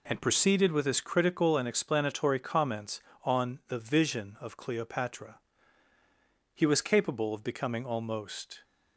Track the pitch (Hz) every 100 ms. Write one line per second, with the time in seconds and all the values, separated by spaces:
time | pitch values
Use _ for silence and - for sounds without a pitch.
0 | - 113 127 - 196 196 190 151 139 127
1 | - 175 175 180 170 151 120 - - 151
2 | 143 - 147 135 - 165 143 107 104 -
3 | - - 135 127 123 131 _ 123 110 151
4 | 156 120 101 104 117 - - 117 113 -
5 | 123 - 107 - _ _ _ _ _ _
6 | _ _ _ _ _ - 156 143 - 208
7 | 190 117 110 107 117 - 131 117 127 117
8 | 113 110 101 - - - _ _ _